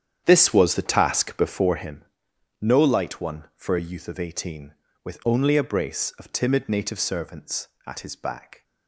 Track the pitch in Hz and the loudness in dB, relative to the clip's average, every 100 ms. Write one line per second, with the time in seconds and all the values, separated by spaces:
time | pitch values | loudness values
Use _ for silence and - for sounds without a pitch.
0 | _ _ - 175 - 104 90 - - - | _ _ 6 6 8 6 6 2 0 2
1 | 78 - - - 82 - 92 85 80 73 | 2 0 -6 -2 -4 0 0 0 -8 -14
2 | _ _ _ _ _ _ 110 127 156 110 | _ _ _ _ _ _ 2 4 4 2
3 | 87 - 85 78 - _ - 90 85 87 | -2 -6 -8 -8 -16 _ -4 -2 -2 -10
4 | - 87 85 - 90 78 71 _ _ _ | -10 -8 -8 -8 -10 -10 -14 _ _ _
5 | - - 120 120 139 147 135 98 71 - | -14 -4 0 2 2 0 0 -4 -4 -6
6 | - - - - 123 135 120 104 101 104 | -8 -10 -12 -4 0 0 0 -4 -4 -8
7 | - 90 80 82 - - - _ - - | -6 -6 -6 -12 -10 -10 -10 _ -16 -14
8 | - - - - - - _ _ | -14 -8 -8 -10 -16 -20 _ _